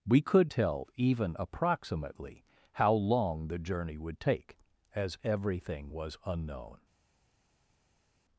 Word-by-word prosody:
We 130 +4 +8
could 180 -1 +6
tell, 85 - 0
even 120 -9 +2
approximately, 95 - -3 0.3
how 105 +1 +5
long 100 -7 +1
the 85 +2 -4
journey 85 -2 -5
would 80 0 -9
take, - - -1 0.4
as 95 -5 -3
everything 90 -8 -3
was 80 -1 -8
unknown. 80 -8 -7
90 Hz, 105 wpm, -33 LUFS, 80-110 Hz, 0.4 s, We